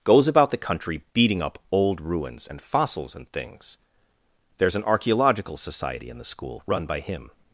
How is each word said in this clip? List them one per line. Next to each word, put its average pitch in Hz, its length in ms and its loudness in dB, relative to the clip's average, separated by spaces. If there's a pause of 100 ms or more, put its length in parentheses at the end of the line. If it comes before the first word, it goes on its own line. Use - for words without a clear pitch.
Goes 135 240 8
about 147 220 6
the - 80 -4
country 82 460 -4 (100)
beating 104 300 4
up 71 160 -6 (120)
old 98 300 2
ruins 76 460 -6
and 73 160 -14
fossils 135 520 -4
and - 180 -16
things. - 440 -12 (800)
There's 92 200 2
an - 80 -2
Archaeological 110 760 2
Society 64 500 -8
in 60 100 -14
the - 60 -16
school, - 420 -12
run 92 200 -2
by 73 140 -4
him. 67 320 -10 (220)